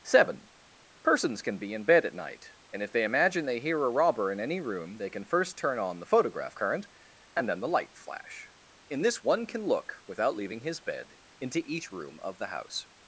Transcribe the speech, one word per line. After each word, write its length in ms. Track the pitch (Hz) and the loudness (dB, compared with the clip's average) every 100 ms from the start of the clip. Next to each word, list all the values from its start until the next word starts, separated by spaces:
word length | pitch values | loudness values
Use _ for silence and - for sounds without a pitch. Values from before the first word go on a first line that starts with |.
Seven, 460 | - 254 - - - - - - - - | 6 6 6 0 -14 -20 -20 -20 -20 -2
Persons 400 | - 302 - 107 | 2 2 2 -2
can 160 | - 101 | -4 -4
be 160 | 101 | -6
in 100 | 107 | -2
bed 200 | 107 170 | 6 6
at 80 | 107 | 6
night, 400 | 87 76 - - - - | -6 -10 -10 -18 -20 -12
and 80 | 98 | -6
if 100 | 104 | -2
they 120 | 117 | 0
imagine 420 | 107 127 180 180 | 2 4 2 2
they 140 | 143 120 | -2 -2
hear 240 | 147 160 | 0 0
a 80 | 131 | 2
robber 400 | 123 170 117 98 | 4 4 4 0
in 80 | 98 | 0
any 200 | 120 185 | -2 -4
room 380 | 135 92 85 107 | -4 -4 -6 -6
they 140 | 98 | -6
can 140 | 101 | -6
first 340 | 101 180 185 - | -2 0 0 -2
turn 180 | 147 123 | -2 0
on 220 | 95 87 | -2 -4
the 80 | 85 | 2
photograph 480 | 226 139 78 67 | 4 4 -2 -8
current 320 | - 101 156 202 - - - - | -2 -2 -2 -6 -20 -20 -20 -4
and 120 | - 107 | -2 0
then 120 | 90 | -2
the 80 | 127 | 0
light 280 | 165 - | 0 -2
flash. 540 | - - - - - - - - - - | -12 -10 -10 -12 -16 -18 -20 -20 -20 -8
In 140 | 139 | 0
this 180 | 214 226 | 0 0
one 240 | 123 190 233 | 0 0 0
can 180 | 233 | -4
look, 400 | 196 101 - - - | 0 0 -2 -14 -10
without 300 | 98 117 208 | 0 0 0
leaving 240 | 98 113 | -6 -6
his 220 | 143 165 | -6 -6
bed, 320 | - 69 - - - - | -6 -8 -10 -20 -20 -10
into 240 | 127 160 | -4 -4
each 280 | 143 160 - | -2 -6 -6
room 280 | 92 71 78 | -10 -10 -8
of 160 | 95 92 | -10 -8
the 120 | 98 | -8
house. 400 | 78 - - - - | -8 -8 -10 -10 -20